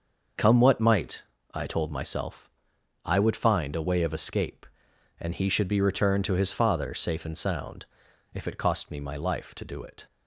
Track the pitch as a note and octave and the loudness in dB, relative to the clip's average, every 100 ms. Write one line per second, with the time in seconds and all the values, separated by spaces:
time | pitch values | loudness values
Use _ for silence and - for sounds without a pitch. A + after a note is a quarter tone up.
0 | _ _ _ - A2 A#2+ B2+ B2+ A2+ G#2 | _ _ _ 2 4 8 6 6 4 4
1 | C2+ - _ _ _ D#2+ D2+ - D2+ C#2 | 0 -10 _ _ _ -8 -4 -2 -2 -4
2 | D2 - - - _ _ _ _ _ _ | -4 -4 -4 -10 _ _ _ _ _ _
3 | - G2 A2 G#2+ A2+ F#2+ C#2+ D#2+ E2 F2+ | 0 2 2 2 2 2 0 -4 0 0
4 | E2 D#2 - G#2+ E2+ _ - _ _ _ | 0 -2 -2 -2 -4 _ -20 _ _ _
5 | _ _ F2+ E2+ G2 - F#2+ G2+ G2 - | _ _ -6 -2 -2 0 0 2 2 2
6 | G2+ G2 G2 F2+ F#2+ - A2+ E2 C2+ - | 2 2 0 0 0 2 2 2 -2 -4
7 | - D#2+ E2 D#2+ G2 E2+ - - - _ | -4 -4 -4 -4 -2 -4 -6 -14 -18 _
8 | _ _ _ - - - F2+ E2 - D2 | _ _ _ -8 -8 -2 -2 -2 -6 -8
9 | C#2+ C#2+ F2 D#2 - - D#2 C#2+ A1+ - | -6 -4 -4 -4 -6 -14 -10 -10 -10 -16
10 | - _ | -20 _